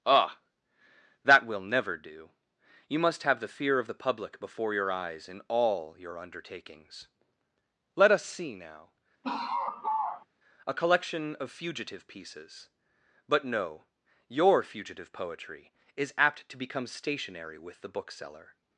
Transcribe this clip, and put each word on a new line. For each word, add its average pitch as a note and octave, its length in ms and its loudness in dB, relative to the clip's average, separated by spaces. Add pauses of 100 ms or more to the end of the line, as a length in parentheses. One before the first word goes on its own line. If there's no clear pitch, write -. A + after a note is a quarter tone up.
"Ah! - 340 6 (840)
that C#3 220 10
will G#2+ 160 -2
never G2+ 340 0
do; D#2 360 -16 (580)
you C#3 80 0
must E3 240 2
have C3+ 180 2
the - 80 -6
fear C#3 300 0
of A#2 100 0
the A2 140 -10
public A2 400 -4
before G#2+ 340 -4
your G2 160 0
eyes F2 380 -6
in F#2 220 -14
all G2 480 0
your F2 200 -10
undertakings. E2+ 920 -14 (920)
Let G3 120 8
us G3+ 160 6
see D3 300 -10
now: D#2+ 360 -18 (1700)
A C3+ 80 -4
collection E3+ 600 0
of C3 140 -8
fugitive D3 580 -10
pieces; - 600 -18 (580)
but D3 160 2
no G2 420 -4 (440)
your D3+ 340 6
fugitive F#2 520 -12
poetry E2 580 -10 (240)
is C#3 220 -2
apt C#3+ 320 4
to C3 80 -16
become B2+ 280 -6
stationary F2 680 -8
with E2+ 240 -16
the G2+ 80 -12
bookseller. E2 680 -12 (220)